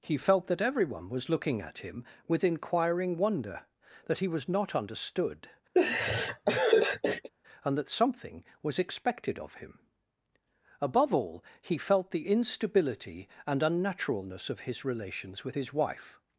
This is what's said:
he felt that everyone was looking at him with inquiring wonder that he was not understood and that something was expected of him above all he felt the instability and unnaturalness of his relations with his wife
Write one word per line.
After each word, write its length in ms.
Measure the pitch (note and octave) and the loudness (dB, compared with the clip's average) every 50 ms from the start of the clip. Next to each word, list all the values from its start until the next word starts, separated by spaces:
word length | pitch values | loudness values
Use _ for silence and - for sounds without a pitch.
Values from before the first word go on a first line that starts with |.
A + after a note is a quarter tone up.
he 160 | - - D#3 | -2 -2 -2
felt 300 | C3 - - F#3+ F#3 - | 2 4 4 4 4 4
that 140 | - F3+ E3 | -2 -2 0
everyone 480 | G3+ B3 C#4+ C4+ F#3+ C#3+ G#2 E2+ E2+ F#2+ | 0 0 2 0 0 0 0 -8 -8 -6
was 200 | B2 B2+ B2 - | -6 -6 0 0
looking 320 | E3 D3+ - E3 B2+ G#2 | -2 0 2 -2 -2 -2
at 180 | F2 D2+ - - | -4 -8 -12 -12
him 240 | - G#2+ - A#2+ A#2+ - - - _ | -12 -10 -10 -12 -14 -14 -20 -20 _
with 160 | - E3 D#3+ - | -2 0 2 2
inquiring 720 | F3+ E3+ D3+ - - - E3+ E3 E3+ E3+ F3 F#3 F3+ F3 | 2 2 0 -2 -2 0 2 2 2 2 0 0 -2 0
wonder 500 | D#3+ F#3+ A3 G#3+ D3+ G#2+ G2+ E2+ - - _ _ _ _ - - - - | 0 2 2 2 -2 -4 -6 -8 -10 -14 _ _ _ _ -20 -20 -18 -4
that 120 | - D#3+ - | -2 -2 0
he 80 | G3 | 0
was 220 | F#3 E3 D#3 - - | -2 -2 -2 -2 0
not 240 | F3 G3 G3+ - - | 0 0 0 0 -2
understood 760 | C#3 G#2+ G2+ A2+ - - - _ - E3+ - D2+ - - - - _ _ _ _ F4+ - - - - - - - - - - - - _ - - - C5 - - - - - - - - C#3 C#3 - - - _ _ _ - - - - | -2 -2 -2 -8 -8 -8 -4 _ -2 -2 -2 -4 -8 -16 -20 -20 _ _ _ _ 4 4 4 2 0 0 0 0 0 -2 -4 -6 -2 _ 0 2 4 4 6 6 6 6 2 0 -2 -2 -2 -2 -4 -8 -16 _ _ _ -20 -20 -4 -2
and 140 | C#3+ C#3 | 0 0
that 120 | D3 C#3+ - | 0 -2 -4
something 540 | - - A3+ C#4 - - - - F2 - - - - _ | 2 2 2 2 2 -4 -12 -14 -14 -16 -18 -20 -20 _
was 180 | - D#3 C3+ - | -4 -2 0 0
expected 580 | F3+ - - - _ B3+ A#3 - - - G#2+ | -2 -2 -4 -2 _ -2 -2 0 -4 -4 -4
of 180 | - D2+ C#2+ - | -4 -8 -12 -14
him 240 | - - - - _ _ _ _ _ _ _ _ _ _ _ _ _ _ _ _ _ _ _ - _ | -16 -18 -18 -18 _ _ _ _ _ _ _ _ _ _ _ _ _ _ _ _ _ _ _ -6 _
above 320 | C#3+ C3+ B2+ A#3 D4 C#4+ G#3 | -4 4 6 4 6 6 4
all 300 | C#3 G#2+ E2+ D#2+ F2+ _ - - _ | 2 2 0 -8 -12 _ -20 -20 _
he 160 | _ - F3 | _ -2 -2
felt 340 | C#3+ - - G3 F#3+ F3+ _ | -2 4 4 4 4 4 _
the 160 | - E3 D3+ | -4 -4 2
instability 1000 | F#3 G3+ A#3 A#3+ - - - A#3 F#3+ - G3 E3 C3+ A2 - - G#2+ E2 F2 F#2 _ - - - | 2 2 2 2 0 -2 -4 -4 4 4 4 4 4 -2 -4 -10 -12 -12 -12 -14 _ -20 -10 -4
and 180 | - C#3+ C#3 D#3 | -2 0 2 2
unnaturalness 840 | D#3 E3+ F3 F#3 G3 F#3 - - - A#2+ G2+ F#2+ F#2+ F#2 G2 - - | 2 2 2 0 -2 -2 -4 -2 -2 -2 -2 -2 -6 -10 -8 -6 -6
of 120 | B2 - | -8 -6
his 220 | - B2+ A#2+ - - | -6 -8 -8 -4 -4
relations 600 | C3+ B2 A2+ G#2 F#2+ - - - F#2+ F#2+ - - | -4 -4 -4 -6 -8 -8 -10 -10 -10 -12 -8 -8
with 120 | B2+ - | -6 -4
his 200 | D3 C3 - C#3 | -4 -6 -4 0
wife 460 | D3 D3 G#2 - - - - - _ _ _ _ | 0 0 0 -2 -10 -12 -20 -20 _ _ _ _